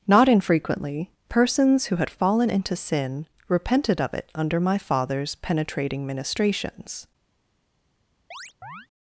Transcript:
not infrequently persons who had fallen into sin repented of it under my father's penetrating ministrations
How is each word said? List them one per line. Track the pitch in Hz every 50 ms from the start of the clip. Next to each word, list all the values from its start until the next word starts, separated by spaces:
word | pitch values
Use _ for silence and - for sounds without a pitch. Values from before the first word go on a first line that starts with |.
| _
not | - 196 214 262
infrequently | 262 240 202 - - 170 156 - - - - - 143 143 151 180 _ _ _ _ _
persons | - 233 247 240 - - 269 269 269 262 -
who | - 185
had | 170 - -
fallen | - _ 185 185 214 226 240 220
into | - 196 185 - 180
sin | - - - 160 147 135 131 131 143 160 _ _ _ _
repented | _ 180 175 - - 247 277 285 - 190 -
of | 139 - -
it | - - _ _
under | 156 160 156 170 170
my | 175 185 196
father's | 202 - - 143 131 127 143 139 139 143 143 -
penetrating | _ - - 170 156 156 - - 147 139 135 135 139 139
ministrations | 135 135 131 139 - - - 208 208 196 - - - _ - - - - - - _ _ _ _ _ _ _ _ _ _ _ _ _ _ _ _ _ _ _ _ _ _ _ _ _ 762 - 1077 - _ _ 740 880 1077 1077 1077 _ _ _